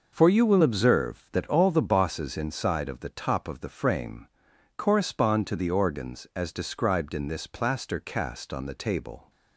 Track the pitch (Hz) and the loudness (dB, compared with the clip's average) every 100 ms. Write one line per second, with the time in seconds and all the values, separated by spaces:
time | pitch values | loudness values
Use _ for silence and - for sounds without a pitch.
0 | _ - 165 208 233 196 151 101 120 87 | _ 4 6 6 6 6 4 4 4 4
1 | 60 - _ 92 - 156 185 160 98 98 | 2 -8 _ -4 0 2 4 2 2 2
2 | 90 - 71 85 78 - 104 82 69 64 | 2 -2 -6 -4 -6 -4 -2 -2 -4 -8
3 | 78 - - 104 - 71 78 - 135 82 | -10 -8 -4 -4 -4 -10 -12 -4 -2 -2
4 | 58 57 58 _ _ _ _ - - 208 | -4 -12 -18 _ _ _ _ -4 0 0
5 | - - 113 107 98 90 87 92 95 71 | 0 0 2 2 0 -2 0 2 0 -2
6 | 64 62 - 92 87 - - - 110 90 | -10 -12 -12 -6 -6 -6 -10 -4 0 0
7 | 73 78 71 80 - - 120 131 - 85 | -2 -4 -4 -6 -10 -6 -4 -4 -6 -8
8 | - 117 71 62 - 69 69 67 113 87 | -6 -6 -6 -8 -10 -8 -8 -6 -4 -4
9 | 55 58 _ _ _ | -6 -16 _ _ _